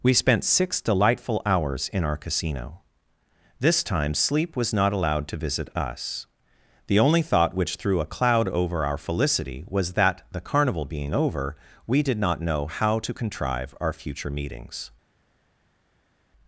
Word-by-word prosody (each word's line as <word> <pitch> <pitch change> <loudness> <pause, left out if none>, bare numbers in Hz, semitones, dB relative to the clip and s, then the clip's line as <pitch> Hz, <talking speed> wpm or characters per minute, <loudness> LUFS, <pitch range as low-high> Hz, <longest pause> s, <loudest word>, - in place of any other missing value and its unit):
We 130 +1 +5
spent 120 -1 +5
six 185 -1 +4
delightful 110 +2 +2
hours 80 -10 +1
in 95 - 0
our 75 -1 -1
casino; 80 0 -4 0.8
this 165 +5 +4
time 75 - -1
sleep 155 - +2
was 120 -3 0
not 100 -1 +3
allowed 75 -6 0
to 80 +1 -7
visit 70 -4 -2
us. - - -4 0.6
The 100 - +3
only 150 +9 +6
thought 85 - +2
which 90 -2 -1
threw 95 +1 0
a 75 - -2
cloud 120 +3 +2
over 85 -2 -1
our 70 0 -1
felicity 65 0 -1
was 95 -2 -1
that, 95 -2 +3
the 90 - -6
carnival 125 - +1
being 75 0 -6
over, 70 +2 -1 0.3
we 135 +6 +3
did 135 -6 0
not 90 -7 0
know 80 -3 -1
how 110 +8 0
to - - -5
contrive 65 - -4
our - - 0
future 70 - -7
meetings. 70 0 -8
90 Hz, 155 wpm, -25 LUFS, 75-115 Hz, 0.8 s, only